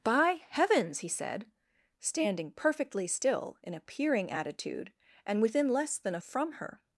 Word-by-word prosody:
By 315 +9 +5
Heavens! 295 - +3
he 175 - -7
said, 200 +4 -4 0.5
standing 190 - 0
perfectly 280 - 0
still 225 +8 0
in 175 - -9
a - - -11
peering 270 - 0
attitude 155 -2 -5 0.3
and 205 +1 +1
within 275 +5 +4
less 295 +4 +1
than 195 -3 -3
a 170 - -6
from 295 - -3
her. - - -11
230 Hz, 155 wpm, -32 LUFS, 180-300 Hz, 0.5 s, By